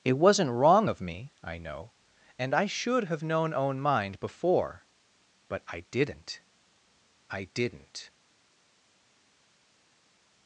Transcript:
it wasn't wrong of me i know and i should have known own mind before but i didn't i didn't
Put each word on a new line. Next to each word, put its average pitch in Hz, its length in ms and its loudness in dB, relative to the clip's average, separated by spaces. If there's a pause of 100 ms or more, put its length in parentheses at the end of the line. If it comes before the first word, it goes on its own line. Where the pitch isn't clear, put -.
it 127 140 2
wasn't 185 320 6
wrong 151 400 6
of 104 120 -2
me 90 320 -10 (120)
i 85 140 -10
know 82 340 -12 (460)
and 131 160 -2
i 175 120 4
should 240 400 -2
have 156 160 -4
known 160 320 0
own 135 260 -2
mind 113 400 0
before 107 640 -2 (640)
but 92 200 -8
i 87 220 -12
didn't 120 520 -4 (880)
i 98 240 -8
didn't 95 560 -8 (2250)